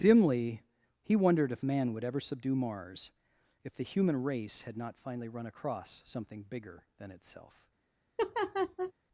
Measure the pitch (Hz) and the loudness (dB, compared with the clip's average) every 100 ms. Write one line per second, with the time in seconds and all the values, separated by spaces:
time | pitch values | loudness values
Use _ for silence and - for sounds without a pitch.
0 | 190 226 175 123 117 113 _ _ _ _ | 10 10 8 4 -2 -6 _ _ _ _
1 | - 208 185 170 139 120 135 139 127 110 | 0 4 6 6 2 0 0 0 0 -2
2 | 123 139 - 135 127 135 120 101 87 92 | -4 -4 -6 -6 -2 0 0 -6 -10 -14
3 | - _ _ _ _ _ - - 127 196 | -16 _ _ _ _ _ -16 -10 -4 2
4 | 190 139 135 127 107 - - 110 120 - | 2 2 0 -4 -6 -10 -10 -8 -10 -10
5 | 131 123 117 117 117 - 147 107 - - | -10 -8 -8 -8 -10 -6 -4 -4 -8 -20
6 | - 127 107 107 101 127 101 85 _ _ | -10 -10 -8 -12 -10 -12 -12 -18 _ _
7 | 98 90 - 82 85 _ _ _ _ _ | -16 -16 -18 -18 -20 _ _ _ _ _
8 | _ - 403 466 381 392 370 - 370 _ | _ -4 -4 -2 -2 -2 -2 -2 -8 _
9 | _ | _